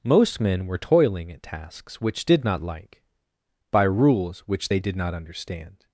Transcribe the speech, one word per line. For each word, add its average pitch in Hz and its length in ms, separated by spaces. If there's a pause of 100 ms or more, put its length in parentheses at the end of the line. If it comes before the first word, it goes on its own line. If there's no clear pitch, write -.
Most 175 360
men 92 260
were 92 120
toiling 95 560
at 76 100
tasks - 580
which 110 260
did 165 180
not 92 180
like, 82 420 (680)
by 101 120
rules 98 580
which - 280
they 98 120
did 95 200
not 90 180
understand. 82 680 (120)